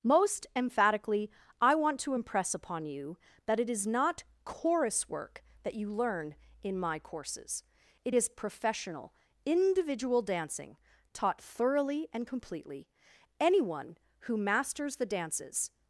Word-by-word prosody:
Most 370 - +5
emphatically 215 -3 +3 0.3
I 245 +5 +8
want 305 -3 +2
to 275 -2 -1
impress 200 -6 0
upon 170 -4 -6
you 145 +3 -8 0.3
that 220 +1 +2
it 240 0 +1
is 215 -4 0
not 270 +10 +2 0.2
"chorus 325 - +2
work" - - -9 0.2
that - - -4
you 210 -2 -5
learn 200 -10 -2 0.3
in 195 -2 -3
my 160 -3 -1
courses. - - -6 0.4
It 250 0 +1
is 235 -2 +6
professional, 220 -1 -4 0.3
individual 295 - +3
dancing, 175 -7 -4 0.4
taught - - 0
thoroughly 285 +5 +1
and 235 +1 -5
completely. 170 - -9 0.5
Anyone 365 +4 +3 0.3
who 235 - -2
masters 265 +7 +1
the 250 - 0
dances 175 -8 -2
235 Hz, 130 wpm, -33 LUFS, 200-280 Hz, 0.5 s, I